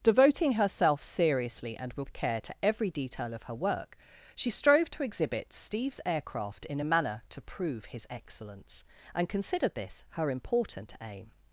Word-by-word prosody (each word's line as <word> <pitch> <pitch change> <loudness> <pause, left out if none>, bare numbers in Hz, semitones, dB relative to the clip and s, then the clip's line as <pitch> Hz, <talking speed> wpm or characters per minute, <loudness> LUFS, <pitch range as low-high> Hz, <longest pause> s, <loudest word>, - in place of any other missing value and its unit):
Devoting 275 - +7
herself 200 -9 +3
seriously 120 -8 +3
and 125 -1 -8
with 140 -1 -8
care 115 -1 -1
to - - -7
every 215 0 +2
detail 130 -6 -5
of 115 - -11
her 120 - -8
work 195 - -3 0.4
she 245 - +1
strove 290 +8 +6
to 290 - -5
exhibit 230 -6 -2
Steve's 255 +6 +1
aircraft 140 - -4
in 145 0 -5
a - - -2
manner 150 -9 +1
to - - -7
prove 150 - -6
his 115 -2 -4
excellence, 105 -4 -7 0.3
and 175 +1 0
considered 200 - +1
this - - -5
her 160 -4 -1
important 130 - -1
aim. 105 -4 -12
155 Hz, 160 wpm, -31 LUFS, -, 0.4 s, Devoting